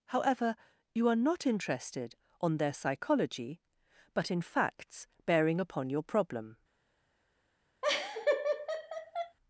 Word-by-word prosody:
However, 250 -3 +2 0.4
you 230 +1 +4
are 235 - +6
not 300 +9 +2
interested 135 - -1 0.3
on 165 -3 +2
their 150 -2 +1
psychology, 145 - -1 0.5
but - - 0
in 175 -2 +1
facts - - -2 0.2
bearing 165 -1 +5
upon 140 -8 -3
your 150 +2 0
problem. 115 - -1
170 Hz, 95 wpm, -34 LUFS, 140-230 Hz, 0.5 s, are